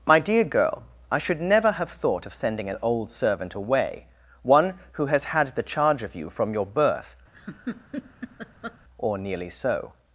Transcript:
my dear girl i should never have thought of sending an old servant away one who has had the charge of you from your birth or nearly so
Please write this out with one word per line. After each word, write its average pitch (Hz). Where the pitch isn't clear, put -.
my 156
dear 208
girl 120
i 135
should 160
never 208
have 165
thought 98
of -
sending 110
an 95
old 113
servant 95
away 104
one 151
who 151
has 143
had 151
the 123
charge 151
of 104
you 80
from 110
your 104
birth 107
or 104
nearly 90
so -